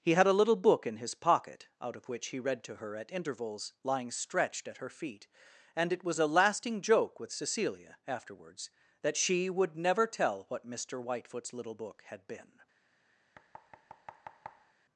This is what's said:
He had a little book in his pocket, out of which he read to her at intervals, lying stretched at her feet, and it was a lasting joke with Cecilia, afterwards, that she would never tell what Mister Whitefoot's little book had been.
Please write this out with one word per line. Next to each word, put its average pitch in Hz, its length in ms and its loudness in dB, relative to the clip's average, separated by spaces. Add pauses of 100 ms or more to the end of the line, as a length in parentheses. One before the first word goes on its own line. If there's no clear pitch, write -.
He 165 120 4
had 185 120 8
a 196 80 6
little 214 220 6
book 190 320 4
in 110 100 -6
his 113 160 -8
pocket, - 540 0 (120)
out 120 160 -6
of 110 140 -14
which 120 180 -8
he 135 120 -8
read 123 240 -4
to 107 140 -12
her 104 180 -10
at 110 160 -10
intervals, 120 640 -6 (100)
lying 131 260 -2
stretched - 580 -2
at 107 100 -12
her 131 120 -8
feet, 120 380 -12 (480)
and 170 180 2
it - 100 -4
was 170 140 0
a 160 80 6
lasting 196 560 2
joke 160 400 2
with 117 140 -10
Cecilia, 98 640 -4 (100)
afterwards, 95 640 -10 (320)
that 147 160 0
she 185 320 2
would 175 260 0
never 185 320 2
tell 110 400 0
what 120 180 -6
Mister 123 340 -8
Whitefoot's 123 540 -8
little 113 220 -8
book 101 320 -12
had - 200 -14
been. - 340 -14 (2250)